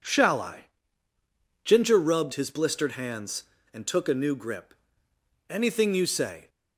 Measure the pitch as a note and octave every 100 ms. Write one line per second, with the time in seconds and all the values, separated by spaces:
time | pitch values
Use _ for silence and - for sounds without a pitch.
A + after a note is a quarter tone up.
0 | - - A3 C3+ F2+ - - _ _ _
1 | _ _ _ _ _ _ - A3 A3+ G#3+
2 | D#3 E3 D3 C#3+ C3+ D3+ D#3 - D3 C3
3 | B2 A2+ G2+ - - _ _ A2 G#2 F3+
4 | E3 C3 C#3+ C3+ A2 G2 - _ _ _
5 | _ _ _ _ _ F#3 A#3+ A3 G#3+ F#3
6 | F3+ - A#2 E2 - _ _